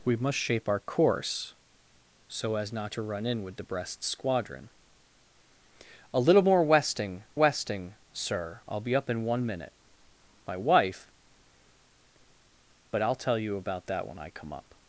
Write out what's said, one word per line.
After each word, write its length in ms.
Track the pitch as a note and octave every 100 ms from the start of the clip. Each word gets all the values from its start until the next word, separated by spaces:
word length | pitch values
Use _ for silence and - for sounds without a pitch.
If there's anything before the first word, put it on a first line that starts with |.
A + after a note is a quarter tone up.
We 120 | B2+
must 220 | A#2 C3 -
shape 300 | - A2+ -
our 120 | G2+
course 720 | - - D3+ - - - - - _ _ _ _ _ _ _
so 280 | - A2+
as 160 | G#2+ G#2
not 220 | A2 G#2
to 100 | -
run 240 | G#2+ G2+ A2+
in 180 | A#2
with 120 | F#2+ F#2+
the 80 |
Brest 400 | E2+ F#2 E2+ -
squadron. 640 | - - C3+ B2+ A2 C2 A2+ - _ _ _ _ _ _ _ _ _ _ - - -
A 60 | C3
little 220 | C3 G3
more 200 | F#3+ F#3
westing 580 | D3+ D#3 - - G#2 F2+ -
westing, 580 | - D3+ - - G#2 F2+ G#2+ _
sir. 480 | - - F#2+ E2+ A#2 -
I'll 120 | G#2
be 160 | A#2 C3
up 140 | C3+
in 140 | A2+
one 220 | A2+ A#2+ A#2+
minute. 260 | F2+ D2 _ _ _ - _ _ _ -
My 100 | F#2
wife 540 | A#2+ F3 F#2+ - - _ _ _ _ _ _ _ _ _ _ _ _ _ _ _ _ _ _
but 100 | A2
I'll 140 | G#2+ B2+
tell 220 | - A2+
you 180 | G#2+ G2
about 300 | F#2 F#2 -
that 200 | F#2 F#2
when 100 | F#2
I 120 | D2+
come 220 | - D2
up. 220 | D2 - -